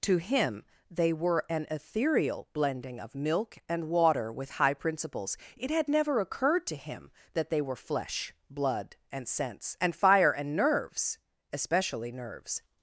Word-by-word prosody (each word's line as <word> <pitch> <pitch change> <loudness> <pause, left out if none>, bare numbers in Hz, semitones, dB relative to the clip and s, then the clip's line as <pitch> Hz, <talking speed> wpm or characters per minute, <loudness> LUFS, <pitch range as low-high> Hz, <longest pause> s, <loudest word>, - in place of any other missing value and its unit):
To 190 -3 +4
him 175 - 0 0.2
they 170 -1 +2
were 170 +1 +1
an 160 -2 -2
ethereal 215 - 0
blending 130 -5 -2
of 115 - -12
milk 155 +10 -1
and 165 -1 -3
water 160 -9 +4
with 135 +4 -8
high 135 - +4
principles; 150 -9 -3 0.2
it 260 +5 -4
had 315 -2 +1
never 300 -3 +3
occurred 275 - +1
to - - -2
him - - -11 0.2
that 160 -3 -1
they 155 -2 +2
were 135 -3 -3
flesh - - -4 0.2
blood, 140 -1 -2 0.2
and 135 -3 -7
sense, 130 0 -3
and 180 -2 +2
fire 195 -1 +8
and 145 +1 -4
nerves 290 - +1 0.3
especially 165 -10 0
nerves. 120 -2 -6
160 Hz, 155 wpm, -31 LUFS, 135-190 Hz, 0.3 s, fire